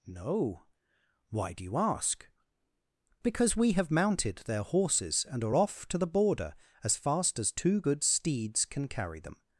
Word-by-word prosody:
"No. 90 -1 -4 0.7
Why 105 -5 -4
do 95 - -13
you 95 - -5
ask?" 220 +4 0 1.0
"Because 240 -2 +2
we 230 0 +4
have 190 -4 0
mounted 160 - +2
their 105 -2 -3
horses 180 - +2
and 120 -3 -6
are 110 - 0
off 200 +3 +2
to 180 - -2
the 185 - 0
Border 190 - +1 0.3
as - - +3
fast 160 +2 +1
as 110 -5 +1
two 195 +3 +1
good 145 -4 0
steeds 115 -9 +2
can 140 -1 -6
carry 80 -9 -7
them." - - -17
150 Hz, 165 wpm, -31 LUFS, -, 1.0 s, we